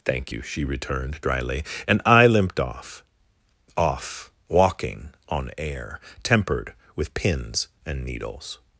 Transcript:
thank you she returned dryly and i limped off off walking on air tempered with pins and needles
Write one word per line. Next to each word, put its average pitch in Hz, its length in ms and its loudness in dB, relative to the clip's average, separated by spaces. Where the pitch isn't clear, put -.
thank 64 280 -4
you 58 120 -8
she - 220 -6
returned 67 600 -4
dryly 64 420 -2
and 104 160 2
i 117 220 8
limped 101 340 4
off - 420 -8
off - 520 -2
walking 82 640 2
on 67 300 -4
air 67 420 -8
tempered 87 500 2
with - 180 -4
pins 60 560 -2
and 67 200 -6
needles 55 540 -10